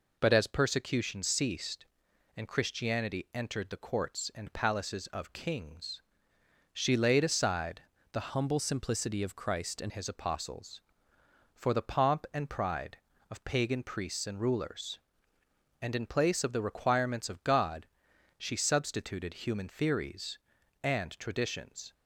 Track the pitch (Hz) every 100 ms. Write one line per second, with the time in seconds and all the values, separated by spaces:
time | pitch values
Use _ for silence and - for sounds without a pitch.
0 | _ _ 117 110 - - 139 131 - 123
1 | - 98 92 - 135 85 - - - _
2 | _ _ _ - 110 - 120 - 120 117
3 | 110 95 - 123 117 110 95 - - 117
4 | 85 - - - 101 - 113 107 - 98
5 | - 98 87 - - 151 78 80 - -
6 | _ _ _ _ _ _ _ - - 120
7 | 117 135 160 - 113 90 82 - _ _
8 | _ - - 135 135 147 - 135 - -
9 | 120 101 98 - - 90 85 - 107 101
10 | 98 - - 80 - - - - _ _
11 | _ _ _ _ _ _ 127 113 - -
12 | 135 156 - 147 143 - 95 78 65 -
13 | _ _ _ - - 127 117 127 - -
14 | 90 - - 98 120 120 78 - - -
15 | _ _ _ _ _ _ _ _ 120 120
16 | 113 - 165 - 127 123 107 - 127 123
17 | 127 117 - 90 - 135 85 80 - _
18 | _ _ _ _ - 113 - 147 147 107
19 | - 95 87 - - 107 92 - 156 131
20 | 71 98 - - _ _ _ _ 139 127
21 | 82 - - 107 120 98 - - - _